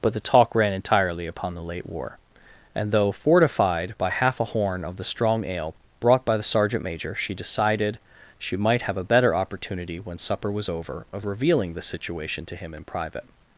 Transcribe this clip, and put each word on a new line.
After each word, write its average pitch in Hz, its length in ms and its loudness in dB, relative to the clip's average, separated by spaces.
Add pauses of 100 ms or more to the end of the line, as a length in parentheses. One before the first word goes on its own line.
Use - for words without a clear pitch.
But 113 120 2
the 113 60 -4
talk - 360 4
ran 107 180 2
entirely 92 540 0
upon 87 260 -6
the 85 80 -10
late 85 260 -8
war; 73 300 -8 (560)
and 104 180 -2
though 104 200 4
fortified 101 880 2
by 92 100 0
half 127 300 0
a 117 60 0
horn 98 380 -2
of 90 140 -8
the 92 60 -8
strong 113 420 0
ale 82 300 -6 (240)
brought 123 260 4
by 110 120 2
the 104 60 -2
sergeant 104 400 2
major 82 300 -6
she - 220 -4
decided 107 640 0 (400)
she - 160 -4
might 107 280 2
have 95 140 -4
a 92 60 -4
better 117 320 4
opportunity 90 640 -4
when 87 180 -10
supper 101 340 -2
was 101 200 -4
over 82 420 -6
of 101 140 -8
revealing 104 500 0
the 82 80 -6
situation 80 640 -6
to 87 120 -12
him 82 160 -12
in 78 120 -12
private. 82 400 -8 (320)